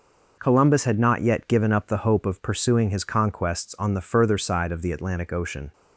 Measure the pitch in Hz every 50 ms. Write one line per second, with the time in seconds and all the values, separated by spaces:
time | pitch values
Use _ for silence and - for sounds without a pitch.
0 | _ _ _ _ _ _ _ _ - 131 123 127 139 147 147 139 - 123 110 104
1 | 120 120 120 - 85 117 110 - _ - 117 113 107 107 107 104 - - 107 101
2 | - 113 110 95 - 101 92 _ - - 101 - - 127 120 117 113 101 98 95
3 | - - - 110 107 104 - - 92 85 87 - - - - - 101 104 98 95
4 | - - - 117 117 107 104 95 - - 95 87 85 85 85 85 85 90 80 -
5 | 82 95 90 87 87 - 90 87 85 - - 69 73 73 _ _ _ _ _